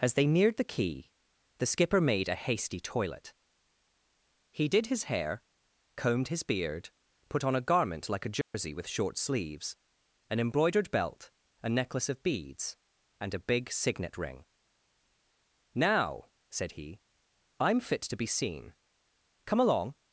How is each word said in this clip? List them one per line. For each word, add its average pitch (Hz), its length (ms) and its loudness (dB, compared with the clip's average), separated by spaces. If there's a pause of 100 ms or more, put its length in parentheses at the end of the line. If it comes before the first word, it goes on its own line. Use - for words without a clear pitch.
As 123 140 2
they 143 100 6
neared 185 320 6
the 254 60 0
quay 80 480 -2 (480)
the 123 80 0
skipper 175 340 4
made 107 260 4
a 87 160 -2
hasty 104 360 -2
toilet. - 560 -4 (1120)
He 151 180 -2
did 220 200 2
his 254 160 -2
hair, 87 400 -2 (520)
combed 123 340 0
his 165 120 -4
beard, 87 480 -4 (400)
put 147 140 0
on 135 100 2
a 131 80 2
garment 127 480 0
like 101 160 -4
a 104 100 -4
jersey - 380 -4
with 85 140 -6
short - 280 -2
sleeves, 82 600 -4 (520)
an 113 120 -2
embroidered 156 500 2
belt, - 400 -2 (320)
a 113 80 -2
necklace 123 400 0
of 135 140 -6
beads, 82 540 -4 (420)
and 101 160 -4
a 90 100 -6
big 123 260 0
signet - 460 -2
ring. 67 280 -8 (1300)
"Now," 123 560 0 (180)
said - 240 -4
he, 78 280 -12 (580)
"I'm 214 220 4
fit - 220 -2
to - 140 -4
be 113 100 -2
seen. 76 480 -4 (720)
Come 214 120 2
along?" 135 360 2 (180)